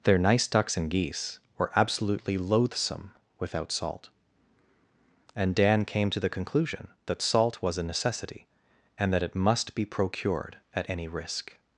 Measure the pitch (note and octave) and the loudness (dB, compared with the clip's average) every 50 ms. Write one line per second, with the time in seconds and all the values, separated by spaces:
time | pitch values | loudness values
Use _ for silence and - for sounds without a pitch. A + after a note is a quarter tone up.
0 | _ - G2 F2+ F2+ G2 A2+ A#2+ - - - A2 G#2 - - F2+ E2 D#2 E2+ F#2 | _ 6 4 6 6 4 4 4 2 2 2 2 2 2 -2 -4 -2 0 0 0
1 | F2+ C#2+ - - - - - - _ _ _ - F2+ - - G3 G#3+ - - - | 0 -2 -4 -8 -10 -10 -12 -16 _ _ _ -2 -2 2 4 4 4 4 2 -2
2 | A2+ G2+ G2+ - _ - G2 F#2+ F2+ F#2+ G#2+ A2+ B2 A#2+ - - - - - E2 | -2 -2 -2 -2 _ -2 -2 -2 0 2 4 4 4 2 0 -4 -6 -6 -6 -10
3 | F2 F#2+ _ _ _ _ _ _ F2+ F2 - E2 E2 - - - F2 D#2+ E2 - | -12 -16 _ _ _ _ _ _ -8 -4 -4 -6 -4 -4 -6 -6 -4 -6 -6 -8
4 | - - _ _ _ _ _ _ _ _ _ _ _ _ _ _ _ _ _ _ | -14 -20 _ _ _ _ _ _ _ _ _ _ _ _ _ _ _ _ _ _
5 | _ _ _ _ _ - _ A2 G2 F#2+ F2+ G#2+ G2+ G2+ A2 G#2+ G#2 - - G#2+ | _ _ _ _ _ -12 _ 0 0 2 4 4 4 6 4 4 2 0 0 0
6 | G#2 G2+ F2+ G#2 F#2+ F2+ - F#2+ F2+ - - D3 E3 D3 - - - - _ _ | 0 0 0 0 -2 -2 -2 -4 -6 0 0 0 0 0 -6 -10 -12 -18 _ _
7 | _ - F2+ - - - - A2+ A2+ A#2 - - - F#2 E2 F2 E2+ E2 E2 - | _ -6 -4 -4 -2 2 4 4 4 2 0 -2 -4 -2 -2 -2 -4 -4 -4 -2
8 | - B2+ A2+ - - - - - _ _ _ _ _ _ _ _ _ _ _ - | -2 -2 -4 -4 -10 -12 -12 -16 _ _ _ _ _ _ _ _ _ _ _ -2
9 | G2+ F#2+ F#2 F2 F2 E2+ - F#2+ F#2+ G#2 A#2 - - - _ - G#2 - - - | 0 2 2 2 0 0 -2 2 2 2 2 2 -2 -6 _ -6 -6 -4 0 -2
10 | G2 F2+ - - - G#2 F2+ D#2 - - - - _ _ _ F#2+ E2+ - F#2 F2 | 0 0 -2 -4 -2 -2 -2 -2 -4 -8 -14 -20 _ _ _ -6 -4 -4 -6 -6
11 | E2 D#2+ E2 D#2+ D#2 - - - - - - _ _ _ _ | -6 -6 -8 -8 -8 -8 -10 -10 -10 -12 -20 _ _ _ _